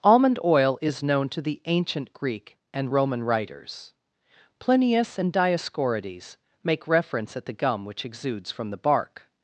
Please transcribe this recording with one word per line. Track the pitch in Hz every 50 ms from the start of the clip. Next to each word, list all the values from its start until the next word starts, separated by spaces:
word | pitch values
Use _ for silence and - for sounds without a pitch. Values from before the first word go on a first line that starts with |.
| -
Almond | 196 220 247 269 262 247 - -
oil | 175 160 139 135 135 131 -
is | - 156 139 - 143
known | 143 143 139 135 131
to | - 165 139
the | 156 147 - _
ancient | 165 170 175 175 - - 156 131 -
Greek | _ - 143 135 113 104 _ - _ _ _ _ -
and | 139 139 123
Roman | 131 139 139 135 127 120
writers. | 117 117 117 113 107 - 71 71 69 - - - - - _ _ _ _ _ _ _ _ _ _ _ _ _
Plinius | _ - - 254 262 254 247 233 233 233 - -
and | - 180 180 156
Dioscorides | 190 180 180 180 165 - - - 156 139 123 113 107 95 98 90 90 - - - _ _ _ _ _ _
make | 170 160 156 -
reference | 156 165 165 165 - - 120 107 - -
at | 127 _
the | -
gum | 113 - 143 135 117 101 98
which | 104 104 - -
exudes | 123 113 - - 135 117 101 90 -
from | - - 117 104
the | 101
bark. | 95 - 147 147 120 - _ _ - _ _ _ _